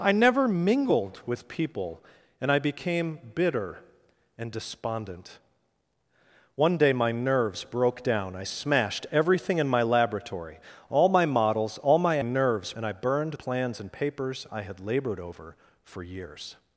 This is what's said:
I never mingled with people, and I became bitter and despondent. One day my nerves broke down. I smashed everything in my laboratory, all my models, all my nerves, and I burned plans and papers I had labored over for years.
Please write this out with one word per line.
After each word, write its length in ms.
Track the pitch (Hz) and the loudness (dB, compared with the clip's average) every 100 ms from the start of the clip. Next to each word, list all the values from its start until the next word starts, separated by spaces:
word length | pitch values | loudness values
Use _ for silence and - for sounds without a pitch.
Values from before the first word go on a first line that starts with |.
I 100 | 185 | 2
never 360 | 208 240 247 262 | 6 4 4 2
mingled 720 | 180 180 262 269 135 98 - | 2 2 2 4 2 2 -8
with 220 | - 120 - | -6 -6 -6
people, 560 | - 156 - 90 80 - _ _ _ | -4 -4 -4 -8 -10 -20 _ _ _
and 100 | 131 | 0
I 80 | 143 | 2
became 600 | 143 143 180 170 165 151 117 | 2 -2 -2 -2 -2 -6 -10
bitter 480 | 131 175 131 92 80 - _ _ _ _ - | -2 0 0 -6 -10 -20 _ _ _ _ -12
and 140 | 113 | -8
despondent. 880 | 110 - - 117 113 98 90 - - _ _ _ _ _ _ _ _ _ _ _ | -8 -10 -8 -4 -4 -6 -12 -16 -20 _ _ _ _ _ _ _ _ _ _ _
One 220 | - 156 175 | 2 2 6
day 140 | 147 | 4
my 200 | 127 117 | 6 2
nerves 520 | 117 131 131 113 90 | 0 0 2 0 -4
broke 400 | - 120 123 127 | -6 2 2 2
down. 320 | 127 110 95 | 0 0 -2
I 80 | 92 | -8
smashed 640 | 98 - 147 143 104 - - | -8 -8 0 2 2 -4 -2
everything 480 | 151 160 180 - 175 | 0 2 0 0 0
in 80 | 139 | 2
my 160 | 123 | 2
laboratory, 760 | 117 120 117 104 - 92 82 80 - - _ | 4 4 2 0 -6 -10 -10 -14 -20 -20 _
all 180 | 135 185 | 2 4
my 180 | 185 | 4
models, 520 | 165 123 110 110 110 - | 4 2 2 2 -2 -2
all 200 | 139 160 | 2 4
my 220 | 175 156 | 4 0
nerves, 520 | 117 131 135 110 90 110 | 0 0 2 0 -4 -6
and 100 | 110 | -6
I 60 | |
burned 420 | 98 123 143 156 | -4 -2 -2 -4
plans 480 | 147 - 127 127 113 | -8 -6 -4 -4 -6
and 100 | 98 | -12
papers 560 | - 147 139 131 131 - | -4 -6 -4 -6 -8 -10
I 100 | 107 | -10
had 180 | 98 92 | -8 -10
labored 400 | 98 127 131 92 | -2 -2 -2 -6
over 380 | 87 85 80 - _ _ | -8 -14 -18 -20 _ _
for 200 | _ 98 | _ -14
years. 540 | 87 92 85 73 - - _ | -12 -12 -12 -14 -16 -18 _